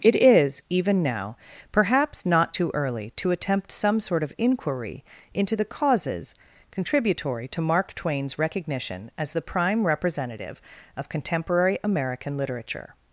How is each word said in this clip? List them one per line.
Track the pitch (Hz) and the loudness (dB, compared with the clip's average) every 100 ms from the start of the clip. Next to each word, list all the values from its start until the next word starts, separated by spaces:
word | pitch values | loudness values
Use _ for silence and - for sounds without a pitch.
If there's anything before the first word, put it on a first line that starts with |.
It | 220 | 6
is, | - 262 208 143 - _ | 8 8 8 6 -2 _
even | 180 180 196 | 0 2 2
now, | 151 113 98 120 - - - | 2 -2 -6 -10 -20 -20 -2
perhaps | 202 190 262 294 - | 0 4 2 0 -2
not | 180 170 170 | 2 2 2
too | - 170 | 0 -2
early | - 139 117 107 - | 0 -2 -4 -6 -4
to | 180 | -2
attempt | 180 - 196 - | 0 0 0 -2
some | - 208 220 | -2 0 0
sort | - 165 | 0 -2
of | 147 - | -2 0
inquiry | 240 262 - 131 110 - - - - | 0 0 -2 -4 -6 -10 -16 -20 -10
into | - 196 214 | -2 -2 0
the | |
causes | 214 - 285 240 135 87 82 - _ - _ | -2 0 2 2 2 -4 -6 -16 _ -20 _
contributory | - 180 294 226 170 143 120 127 | -6 0 2 2 -2 -2 -6 -4
to | - | -2
Mark | 160 170 - | 0 0 0
Twain's | - - 139 139 - | -6 -4 -2 -4 -2
recognition | 160 202 156 131 - 92 110 - | -2 -2 -4 -6 -6 -8 -12 -8
as | 151 | -4
the | 165 | -4
prime | - 185 175 220 | -4 -2 0 0
representative | 190 151 180 156 123 110 95 - - - - | 0 0 0 -2 -6 -6 -10 -12 -20 -20 -14
of | - - | -12 -6
contemporary | 156 - 165 165 175 185 196 | -6 -2 -4 0 2 2 0
American | 208 180 131 127 143 143 | 0 0 -2 -4 -6 -4
literature. | 135 120 - - - - _ | -4 -6 -8 -10 -10 -20 _